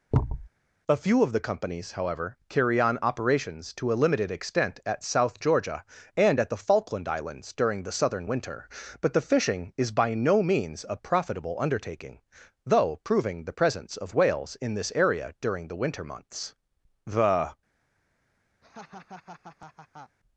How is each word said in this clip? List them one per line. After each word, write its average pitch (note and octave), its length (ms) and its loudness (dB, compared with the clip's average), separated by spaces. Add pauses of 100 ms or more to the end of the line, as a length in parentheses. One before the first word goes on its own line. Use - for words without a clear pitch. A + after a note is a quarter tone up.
(880)
A D3 100 4
few A3+ 260 4
of C3 80 2
the G#2+ 80 2
companies, F2 540 -6
however, F2 440 -4 (100)
carry A#2+ 320 4
on A#2 220 4
operations A2+ 720 0
to A#2+ 180 -2
a A2 60 2
limited C3 320 2
extent F#2+ 560 -2
at - 180 -4
South B2 360 0
Georgia A#2 440 0 (320)
and F3 240 4
at A2+ 120 0
the G#2+ 100 -4
Falkland G#2 500 0
islands D#2+ 460 -6
during G#2+ 300 0
the F#2 80 -8
southern G2 380 -2
winter, G#2 380 -6 (360)
but D3+ 100 2
the D#3+ 80 4
fishing G2+ 560 2
is A#2+ 160 0
by A#2 220 2
no D#3 280 4
means B2+ 460 -2
a G#2 80 -4
profitable F#2 640 -4
undertaking, G2+ 640 -4 (440)
though A#2+ 380 2
proving G#2+ 400 0
the F2+ 160 -10
presence C#3+ 380 0
of F#2 160 -10
whales G#2+ 480 0
in A#2 120 -4
this G2+ 220 -4
area F2 460 0
during F#2 260 -4
the E2+ 80 -8
winter A2 300 -4
months. - 500 -12 (500)
The G2 500 2 (2750)